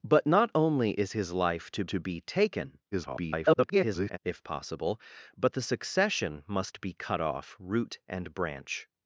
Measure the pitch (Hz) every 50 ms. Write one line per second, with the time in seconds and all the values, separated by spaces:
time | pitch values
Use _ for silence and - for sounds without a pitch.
0 | - 107 151 147 - 147 165 196 233 226 _ 160 156 160 151 135 117 104 - -
1 | 101 - - 110 98 85 87 92 90 87 85 85 - - - - 98 - - 92
2 | 80 95 87 82 _ - - 185 208 170 - 98 76 69 - _ _ _ 101 92
3 | 80 - 65 - 87 80 78 82 80 - - - 131 - - 196 151 113 98 87
4 | 98 - - 92 _ 90 85 - _ - 80 71 - - 82 76 80 85 110 -
5 | - - - - - - _ - - 127 - 131 123 - 123 110 - - - 185
6 | 196 214 - - - 82 76 73 - - 101 95 95 - - - - 95 85 _
7 | - - 107 82 82 78 65 69 - - - - 92 90 104 117 110 - - -
8 | _ - 92 92 87 85 80 - 90 80 71 67 69 - - - - _ _ _
9 | _